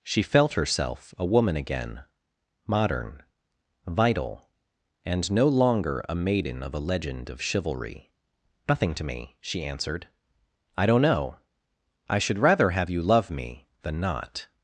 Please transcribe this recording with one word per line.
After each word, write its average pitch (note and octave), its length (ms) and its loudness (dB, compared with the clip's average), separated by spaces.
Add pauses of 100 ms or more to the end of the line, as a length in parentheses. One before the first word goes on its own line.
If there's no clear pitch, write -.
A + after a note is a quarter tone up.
She - 200 0
felt D3 300 4
herself - 640 -2
a F2+ 80 -2
woman G#2 300 4
again, B1 480 -4 (640)
modern, D2 580 -2 (640)
vital, E2+ 640 0 (560)
and F2 260 -2
no A2+ 160 4
longer A#2 640 2
a E2 60 -4
maiden E2+ 480 0
of C#2 100 -8
a D2 60 -4
legend D2 500 -4
of C2 120 -12
chivalry. C2+ 680 -4 (560)
"Nothing F#2+ 280 0
to - 80 -6
me?" B1 360 -8
she - 260 -8
answered. D2 440 -8 (720)
"I F#2+ 80 2
don't A#2+ 160 4
know. F2 340 2 (720)
I G#2 100 0
should G2+ 200 0
rather D3 320 4
have F2 180 0
you F2 140 -2
love A2 280 4
me B1 380 -8 (140)
than D#2+ 180 -4
not." E2+ 480 -6 (160)